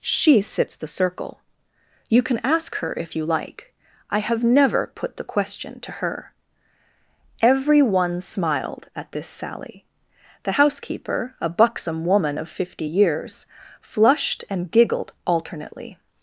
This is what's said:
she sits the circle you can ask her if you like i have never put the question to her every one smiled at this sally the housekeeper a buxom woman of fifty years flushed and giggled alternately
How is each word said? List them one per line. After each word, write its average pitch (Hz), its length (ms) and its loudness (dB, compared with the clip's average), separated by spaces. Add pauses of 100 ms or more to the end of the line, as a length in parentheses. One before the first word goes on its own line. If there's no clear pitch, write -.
she - 400 4
sits - 340 4
the - 120 -12
circle - 540 -4 (680)
you 247 140 4
can 240 200 -2
ask 320 340 -2
her - 160 -6
if - 220 -8
you 156 100 -4
like - 460 -6 (380)
i 214 100 -2
have 233 240 -2
never 233 480 2
put - 260 -8
the - 60 -8
question - 580 -6
to - 120 -12
her - 400 -8 (1080)
every 269 400 4
one 180 380 2
smiled - 760 -4
at - 160 -10
this - 160 -6
sally - 580 -8 (580)
the 196 100 -2
housekeeper - 920 -2
a 165 80 -2
buxom 170 560 0
woman 175 340 2
of 156 100 -6
fifty - 380 -6
years 165 640 0 (340)
flushed - 680 2
and 180 200 -4
giggled 170 420 2 (140)
alternately 165 760 -4 (220)